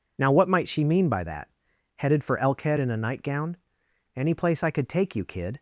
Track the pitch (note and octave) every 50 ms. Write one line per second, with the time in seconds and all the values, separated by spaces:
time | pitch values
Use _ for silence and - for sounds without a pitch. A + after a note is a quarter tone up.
0 | _ _ _ - C3+ C3+ C3+ E3 F#3 F#3 F#3+ F3 C#3 - - D#3 D3 D3 D#3+ F#3
1 | F#3+ D#3 A2 F#2 F2 D#2+ D#2 D2 - _ _ _ _ _ _ _ _ _ _ -
2 | - C#3 D3+ D3 - - C3 - B2 C3+ C3+ - - D#3 D3+ D3+ C3+ B2 A2+ A2
3 | A2+ A2+ C3+ - - C#3+ C#3 D3 D3+ E3+ F3 _ _ _ _ _ _ _ _ _
4 | _ _ _ B2+ C3 E3 E3 - - E3+ E3 - - D#3+ - D#3 C3 - - F3
5 | G3 F3+ - G#2 F2+ - - F#2+ E2+ F#2 B2+ C#3+